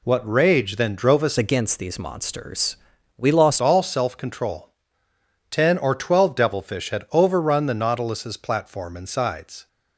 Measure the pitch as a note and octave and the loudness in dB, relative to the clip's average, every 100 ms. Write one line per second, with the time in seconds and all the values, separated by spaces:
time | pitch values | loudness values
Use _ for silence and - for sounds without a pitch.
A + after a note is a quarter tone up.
0 | - B2 A2 A#2 F3 D#3+ G2+ G2+ A2+ G2 | 0 -2 0 2 4 4 0 -2 -2 2
1 | B2 C#3+ D3+ - G#2+ C3 A2 - F#2 - | 4 4 2 0 0 0 0 -6 -8 -8
2 | D#2+ - - - - - - - _ _ | -10 -10 -10 -10 -12 -6 -6 -6 _ _
3 | _ - B2+ D#3+ D#3 - C3 F3+ F3+ C3+ | _ -2 2 4 4 4 4 4 2 -2
4 | B2 - B2+ - A#2 D#2+ - _ _ _ | -4 -4 -10 -4 -6 -6 -14 _ _ _
5 | _ _ _ _ _ - D#3 F3 C#3 C3 | _ _ _ _ _ 0 2 2 0 -2
6 | - F3+ F#3+ B2+ A2+ G2+ - F#2+ - G#2 | 2 2 4 2 0 0 -6 -10 -6 -8
7 | - D#3+ F#3 F#3 D#3 D3 D3 A2 A2+ A#2+ | 0 2 4 2 0 0 0 -2 -2 -2
8 | A#2 G#2+ A2+ G2+ - A2 - G2+ F2 F2 | -4 -6 -8 -12 -4 -4 -4 -12 -10 -12
9 | F#2 - A#2+ D#2 - - _ _ _ | -8 -4 -4 -4 -14 -20 _ _ _